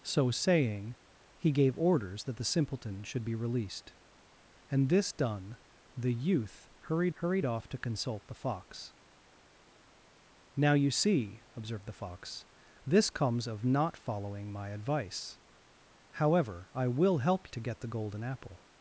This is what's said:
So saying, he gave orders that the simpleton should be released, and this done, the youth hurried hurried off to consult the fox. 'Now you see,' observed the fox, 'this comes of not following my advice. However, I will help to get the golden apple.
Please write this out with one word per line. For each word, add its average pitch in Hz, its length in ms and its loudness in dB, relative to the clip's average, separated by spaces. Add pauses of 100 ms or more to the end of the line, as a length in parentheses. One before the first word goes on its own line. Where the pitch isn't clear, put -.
So 127 280 2
saying, 120 640 2 (420)
he 165 140 4
gave 135 260 4
orders 117 480 2
that 117 120 -4
the 120 60 -6
simpleton 113 600 -2
should 117 200 -6
be 113 120 -2
released, 117 580 -4 (760)
and 135 200 4
this 190 240 2
done, 107 440 -4 (380)
the 123 180 0
youth 127 560 -2 (140)
hurried 170 340 0
hurried 180 300 0
off 113 240 -2
to 127 80 -6
consult 113 500 -6
the - 80 -10
fox. - 580 -8 (1600)
'Now 147 180 4
you 143 180 4
see,' 135 520 0 (120)
observed 110 300 -8
the 107 80 -10
fox, - 520 -12 (400)
'this 190 240 4
comes 117 380 0
of 110 180 -6
not 139 320 2
following 101 560 -6
my 101 160 -6
advice. 104 680 -6 (760)
However, 143 580 2
I 131 140 0
will 156 320 4
help 180 320 0
to - 120 -8
get 113 200 -6
the 120 80 -6
golden 107 360 -4
apple. 123 380 -10 (180)